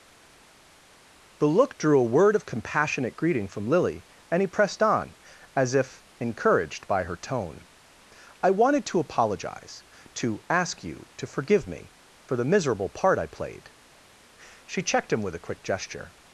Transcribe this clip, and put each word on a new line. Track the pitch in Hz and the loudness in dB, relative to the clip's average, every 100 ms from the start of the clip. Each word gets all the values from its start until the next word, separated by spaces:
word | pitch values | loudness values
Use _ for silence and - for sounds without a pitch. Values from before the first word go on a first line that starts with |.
| - - - - - - - - - - - - - - | -20 -20 -20 -20 -20 -20 -20 -20 -20 -20 -20 -20 -20 0
The | 151 | 2
look | 175 285 - | 4 2 2
drew | 156 143 | 4 4
a | 120 | 6
word | 131 202 208 | 6 6 4
of | |
compassionate | - 135 - 156 151 - 120 - | -2 -8 -2 -2 0 -2 -4 -2
greeting | 160 139 98 | 0 0 -4
from | - 104 | -6 0
Lily, | 175 117 82 - - - | 2 2 -4 -16 -20 -4
and | 170 | -2
he | 190 | 0
pressed | - 202 - | 0 0 2
on, | 214 143 71 - - - - - | 2 2 -2 -14 -20 -20 -6 0
as | 127 | 2
if | 135 131 - - - | 2 0 -8 -20 -8
encouraged | 117 110 220 156 80 - - | -6 0 2 2 0 -8 -2
by | 98 | -2
her | 87 87 | -2 -8
tone: | - 131 87 64 - - - - - - - - | -6 -6 -6 -12 -20 -20 -20 -20 -20 -20 -20 -2
"I | 180 | 0
wanted | 196 247 294 | 4 4 2
to | - 185 | 0 -2
apologize, | 143 - 113 95 - - - - - - - | -2 0 0 0 -8 -12 -16 -20 -20 -20 -18
to | - 123 104 - | -4 -4 -4 -2
ask | 165 170 - | 0 0 -6
you | 87 69 - - | -12 -12 -16 -14
to | 127 | -8
forgive | - 135 202 95 | -8 2 2 2
me | 76 - - - - | -12 -14 -20 -20 -20
for | - 123 | -6 -2
the | |
miserable | 123 202 143 101 92 | 2 2 2 -2 -4
part | - 190 135 | 0 0 2
I | 80 | -2
played," | - 73 50 - - - - - - - - - - | -8 -10 -10 -20 -20 -20 -20 -20 -20 -20 -20 -20 -20
She | - - | -10 -8
checked | 180 254 - | 0 -2 0
him | 123 | -2
with | 101 | -2
a | 82 | -8
quick | - - | -10 -10
gesture. | - 98 - - 82 - - | -4 -6 -6 -12 -14 -20 -20